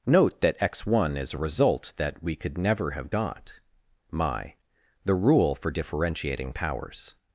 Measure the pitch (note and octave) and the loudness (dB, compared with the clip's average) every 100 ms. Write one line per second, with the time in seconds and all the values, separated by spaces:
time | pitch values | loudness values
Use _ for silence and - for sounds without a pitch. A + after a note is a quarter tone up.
0 | - E3+ C3+ - E2+ - G2 - - A2+ | 4 4 4 2 0 2 -2 0 0 2
1 | D#2+ C#2+ C2 C#2 D#2 C#2 C3+ C#2 - - | 2 0 -2 -2 -2 4 4 2 -4 -4
2 | D2 - E2+ D#2 D#2+ C2+ F#2+ G#2+ D2+ C#2 | -6 -4 -6 -4 -6 -2 0 0 -2 -6
3 | B1 G#2 G2+ - - - _ _ _ _ | -4 -4 -4 -8 -16 -20 _ _ _ _
4 | _ D#2+ D#2+ A1 G1+ _ _ _ _ _ | _ -2 -2 -2 -10 _ _ _ _ _
5 | - F#2 G#2+ D3+ D#2+ C#2 E2 D#2+ D2+ D2+ | 0 2 6 6 4 0 -4 -4 -4 -2
6 | E2+ D#2+ D2 C2 C2 - D#2+ C2 - - | 0 -2 -4 -4 -6 -6 -6 -6 -8 -12
7 | - - _ | -14 -18 _